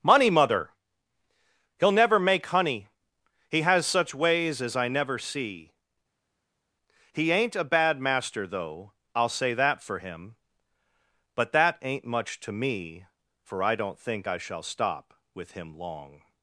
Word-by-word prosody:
"Money, 265 -4 +8
mother! 155 -7 +3 1.1
He'll 190 +3 +5
never 220 +1 +6
make 190 -1 +2
honey. 150 - 0 0.6
He 160 - +1
has 180 0 +4
such 175 -6 +1
ways 165 -2 +1
as 120 0 -5
I 125 -1 0
never 135 -1 -2
see. 105 - -8 1.4
He 160 +2 0
ain't 225 +6 +2
a - - -1
bad 160 -4 +2
master 130 -1 -2
though, 95 +7 -10 0.2
I'll 120 0 +2
say 125 -1 -2
that 140 +3 +1
for 95 - -7
him. 95 +4 -15 1.0
But - - -2
that 165 +3 +4
ain't 135 0 -5
much 120 -2 -5
to 110 - -10
me, 95 -7 -6 0.4
for - - -7
I - - +2
don't 95 - -6
think 110 -5 -7
I - - -3
shall - - -10
stop - - -5 0.2
with - - -14
him 80 -3 -14
long." 75 -4 -13
130 Hz, 150 wpm, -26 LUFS, 100-165 Hz, 1.4 s, Money